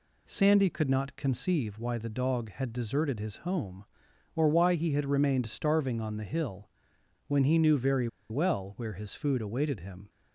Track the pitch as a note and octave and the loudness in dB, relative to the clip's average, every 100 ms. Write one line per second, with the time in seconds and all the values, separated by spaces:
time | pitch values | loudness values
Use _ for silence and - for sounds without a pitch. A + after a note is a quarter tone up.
0 | _ _ - - G3 G3+ F#3+ - C#3 C3+ | _ _ -10 2 4 6 4 0 0 2
1 | C3+ - C3+ B2 - F3 A2 G#2 A#2+ A#2+ | 0 -4 -2 0 0 0 -2 -4 -4 -2
2 | A2+ A2+ B2+ B2+ A2 - B2+ A#2+ A2 C3+ | -4 -2 0 0 -4 -6 -4 -4 -2 0
3 | D#3 A2 G#2+ - E3+ F#3 G2+ F#2 - _ | 0 -2 -4 -6 -2 -2 -2 -10 -16 _
4 | _ _ _ - D#3 D#3+ F3 F3 E3 C#3+ | _ _ _ 0 2 4 2 2 0 0
5 | C#3+ C#3 C#3+ C3 A2+ - D3+ D#3+ C3+ A#2 | 2 2 4 2 0 -2 0 0 0 -2
6 | A2 G#2+ G2+ D#3 C3+ G2 - _ _ _ | -2 -4 -4 -2 -2 -6 -16 _ _ _
7 | _ _ _ C#3+ C3+ E3 D#3 D3 C3 C3+ | _ _ _ 2 4 4 4 4 2 0
8 | A#2+ _ _ A#2 F3+ A2 F#2+ G2+ A2+ F#2+ | -2 _ _ -2 0 0 -4 -6 -6 -6
9 | G#2 - D3 C3 G#2+ A#2+ D3+ G#2+ F2 F2+ | -8 -4 -2 0 -2 -2 -2 -4 -8 -12
10 | G2 _ _ | -16 _ _